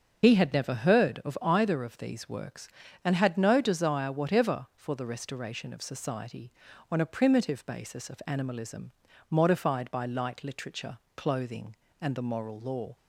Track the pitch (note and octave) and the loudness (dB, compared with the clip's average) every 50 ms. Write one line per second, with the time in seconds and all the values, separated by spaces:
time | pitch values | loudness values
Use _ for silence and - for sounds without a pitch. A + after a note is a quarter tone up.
0 | _ _ _ _ - A#3 A#3+ F#3 F#3 C#3 C3+ C#3+ B2+ - B2+ A2+ A2 F3 G#3 B3 | _ _ _ _ 6 8 8 8 4 4 2 -2 -2 -2 -4 0 4 6 6 6
1 | G#3 C3 - - - D3 C3+ - - E3 E3 G3 A3+ G3+ F3 C3+ B2 A#2 - - | 6 2 0 -4 -8 -6 -6 -2 0 2 2 4 4 2 0 -2 -4 -8 -10 -10
2 | B2+ A#2+ A#2+ A#2 - - A2+ - G2+ - _ - - - _ - - - - _ | -10 -8 -8 -10 -10 -8 -8 -8 -8 -10 _ -18 -20 -20 _ -20 -20 -20 -20 _
3 | _ F3+ F#3 E3+ G#3+ F#3+ E3 G3 F#3+ G3+ A#3 C#4 B3 A#3 F#3 D#3+ F3 D#3 D3 C#3 | _ 2 4 4 4 4 4 4 4 6 6 6 4 2 0 2 2 0 0 0
4 | C3+ C3+ C3+ C#3 D3 C#3 F#3+ A#3 B3 G#3+ C#3+ B2+ C3 _ _ _ - - D3 B2+ | -2 -4 -2 -4 -2 2 2 2 2 2 0 -4 -6 _ _ _ -6 -6 -4 -4
5 | C3 A#2 A#2+ A#2 - - C#3 B2 B2 G#2+ A#2 - - C3 A#2 A#2 - - C3+ - | -4 -6 -6 -8 -8 -10 -8 -8 -8 -8 -8 -8 -10 -10 -10 -10 -10 -10 -10 -8
6 | - C#3+ A#2+ G#2+ G#2+ A#2+ - C3 A#2+ A#2+ _ _ - - - - - _ F3 D#3+ | -6 -6 -6 -6 -8 -10 -12 -14 -16 -16 _ _ -20 -20 -20 -20 -8 _ 0 0
7 | D#3+ - - - B3+ C4+ C4 B3+ - - C#3+ - - - A#2+ A#2+ A2 - - B2 | 0 -2 2 4 4 6 6 4 4 0 -4 -4 -6 -10 -10 -8 -10 -12 -12 -12
8 | - - - - - - C#3+ C#3 C3+ C3 B2 A#2 A2+ - - - A#2+ B2 _ _ | -12 -12 -14 -12 -6 -4 -4 -2 -2 -4 -6 -8 -8 -10 -10 -12 -14 -14 _ _
9 | _ _ _ - _ _ D#3+ D#3+ E3 E3+ F3+ - - D#3+ C3+ B2 B2 - - B2+ | _ _ _ -20 _ _ 4 4 6 6 4 4 2 0 0 0 -4 -4 -4 -4
10 | B2 B2 A#2+ B2+ B2 B2 A#2+ - - C#3 C3+ - - - - - - A2+ A#2+ - | -4 -2 -2 -2 -2 -4 -6 -6 -10 -10 -10 -10 -12 -12 -10 -10 -10 -10 -12 -14
11 | _ _ _ - - D#3 C3+ C3 B2+ A#2 A#2 A2+ A2+ A2 A2+ _ _ _ _ _ | _ _ _ -4 -2 -2 0 0 -4 -6 -8 -10 -10 -12 -16 _ _ _ _ _
12 | F3 D3 B2+ B2+ B2 A#2+ A#2 A2+ A2 A2 G#2+ G#2+ A2+ C3 C3 B2+ A2 - A#2+ _ | -4 -4 -2 -2 -4 -4 -4 -4 -6 -8 -10 -10 -8 -6 -6 -6 -6 -8 -12 _
13 | _ | _